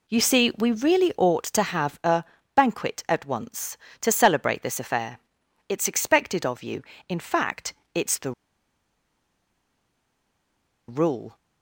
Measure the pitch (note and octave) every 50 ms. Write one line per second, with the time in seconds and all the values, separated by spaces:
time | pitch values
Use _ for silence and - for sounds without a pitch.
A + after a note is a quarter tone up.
0 | _ _ G#3+ A#3 - - C4+ B3+ A#3+ A#3+ - - A3 A#3+ A#3 G#3+ B3+ D#4 F4+ F#4
1 | F#4 E4+ - - F#3 F3+ E3 - - - - A3+ G3 - - E3+ C#3+ C#3+ - -
2 | - E3+ E3 E3+ E3+ _ _ _ _ _ _ - C#4 A#3+ F#3+ - - - - -
3 | - - E3+ D#3+ - C#3 C3 A2 A#2 - - - - - - _ - - - _
4 | - A3+ - - - G#3 D#3+ C#3 - A#2 A2+ - - B2+ - - B2+ - C3 A#2
5 | A2+ A#2 B2 - _ _ _ _ _ _ _ _ _ _ G3 F#3 - - - -
6 | - - D#4 D4 - - - E3+ - C3 B2 - - A#2 A2 - - - - -
7 | _ - F#3 E3+ - - - E4+ G3 G2+ - - _ - - _ _ _ _ F3
8 | G3 - - - - C3+ B2 _ _ _ _ _ _ _ _ _ _ _ _ _
9 | _ _ _ _ _ _ _ _ _ _ _ _ _ _ _ _ _ _ _ _
10 | _ _ _ _ _ _ _ _ _ _ _ _ _ _ _ _ _ - A#2 C#3
11 | E3 E3+ C3+ A2 G#2+ A2+ - _ _ _ _ _